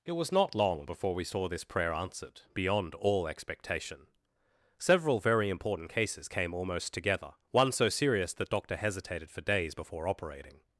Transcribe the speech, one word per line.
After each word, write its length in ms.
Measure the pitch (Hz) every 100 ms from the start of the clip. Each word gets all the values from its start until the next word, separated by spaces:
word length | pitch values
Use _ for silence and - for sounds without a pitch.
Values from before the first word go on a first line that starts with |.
It 100 | -
was 180 | 170 160
not 240 | 190 196
long 300 | 107 101 80
before 280 | 71 85 98
we 100 | 90
saw 240 | 85 101 92
this 160 | 85
prayer 300 | - 98 85
answered 480 | 80 90 - - - _
beyond 400 | - 92 104 98
all 320 | - 101 101 82
expectation. 800 | 78 - 82 - 82 - 69 - _ _ _ _ _ _ _
Several 400 | - 180 160 113
very 300 | 113 113 101
important 420 | 90 107 92 82
cases 380 | - 110 - -
came 260 | - 87
almost 380 | 87 92 87 -
together, 380 | - 101 95 73 _ _
one 220 | 123 131
so 160 | - 110
serious 440 | - 143 107 90
that 140 | - 92
doctor 280 | 104 - 82
hesitated 520 | 107 92 - 85 80
for 120 | -
days 340 | 87 101 80
before 340 | - 80 82 82
operating. 540 | 98 82 69 - 69 _